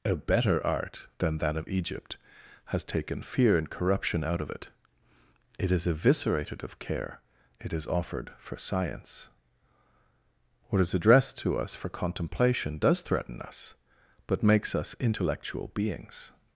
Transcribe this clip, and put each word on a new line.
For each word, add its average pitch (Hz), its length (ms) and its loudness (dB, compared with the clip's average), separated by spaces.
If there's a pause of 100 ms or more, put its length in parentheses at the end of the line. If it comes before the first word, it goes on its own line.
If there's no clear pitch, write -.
A 101 120 0
better 92 500 2
art - 420 -4 (120)
than 80 180 0
that 78 180 0
of 78 120 -4
Egypt - 500 -4 (480)
has - 180 -2
taken - 380 -4
fear 113 360 4
and 78 120 0
corruption 90 540 0
out 85 180 0
of 80 80 -4
it. - 200 -10 (880)
It 90 120 0
is 87 140 2
eviscerated 85 800 2
of - 160 -12
care. 55 420 -6 (380)
It 90 140 -8
is 78 120 -2
offered 85 520 -4
for - 200 -10
science. - 720 -4 (1400)
What 98 120 4
is 90 120 4
addressed 110 460 6
to 76 180 0
us - 180 -4
for - 140 -10
contemplation 87 880 -2
does 143 240 2
threaten - 400 -4
us - 340 -10 (560)
but 95 100 0
makes 104 320 4
us - 240 -2
intellectual 78 680 -2
beings. - 640 -6 (240)